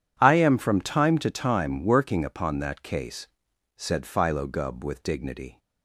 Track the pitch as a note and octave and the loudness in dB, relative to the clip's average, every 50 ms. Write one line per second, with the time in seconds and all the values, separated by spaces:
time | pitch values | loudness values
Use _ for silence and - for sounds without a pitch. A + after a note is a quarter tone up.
0 | _ _ _ _ B2+ C3+ D#3 E3+ E3 D3+ C3 A2+ - A#2 G2+ F#2+ - - - D#3 | _ _ _ _ 6 6 6 6 6 4 4 2 2 2 2 2 0 0 0 2
1 | D3 D#3+ E3 D3+ - A2 - - - B2+ A#2+ G2 D#2+ C#2 C#2 C2+ D#2 G#2 A#2+ C3+ | 2 2 2 2 0 -4 -4 -2 -2 -2 0 0 0 -2 -4 -4 0 4 4 4
2 | C#3 - A2 F2 D2 C2+ _ - F#2 D#2+ D2 C#2+ C#2+ C#2+ C#2 - - - - D2 | 2 2 -2 -2 -2 -4 _ -4 -4 -4 -2 -2 -4 -6 -8 -10 -8 -6 -6 -6
3 | C2 A#1 - - - _ _ _ _ _ _ _ _ _ _ _ - - F2+ D2 | -6 -8 -12 -14 -16 _ _ _ _ _ _ _ _ _ _ _ -4 -4 -4 -4
4 | C2 - - G2+ F2 E2 D#2 C#2+ C#2 C#2 C2 E2 C#2 C2+ B1 B1+ D2+ C#2+ C#2+ - | -4 -4 0 0 0 2 0 -2 -4 -4 -4 -4 -4 -6 -8 -8 -8 -8 -8 -6
5 | _ - D#2+ C#2+ D2+ C2+ B1 - C2+ B1 - _ _ _ _ _ | _ -6 -4 -4 -6 -8 -8 -10 -14 -16 -16 _ _ _ _ _